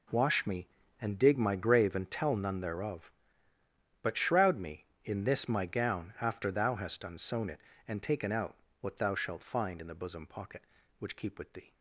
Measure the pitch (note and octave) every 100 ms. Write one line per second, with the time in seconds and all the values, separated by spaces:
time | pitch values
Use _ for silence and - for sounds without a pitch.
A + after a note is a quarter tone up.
0 | _ A#2 C#3 - G#2+ F2+ - _ _ _
1 | G#2+ G2 C3+ C#3+ G#2 F#2+ G#2+ A#2+ G2+ F#2+
2 | F#2+ - D3+ A2+ G2 F#2+ F2+ E2+ G#2 E2+
3 | - _ _ _ _ _ _ _ _ _
4 | A2+ - - F3 G3 C3 E2+ D2+ _ _
5 | - G2+ G#2+ C3+ - A2 F2+ A#2+ A#2+ F#2
6 | E2+ - A#2 - G2+ F#2+ A2+ A2 F#2 -
7 | F#2+ E2+ - A#2 G#2 D2 - - - G#2
8 | - D3+ G#2 A2 F#2 - _ _ G2+ -
9 | G#2 G2 - E2+ - B2 G2 E2+ E2 E2
10 | F2+ E2+ D#2 - G2 - _ _ _ _
11 | G#2 - G#2+ - - F2+ - _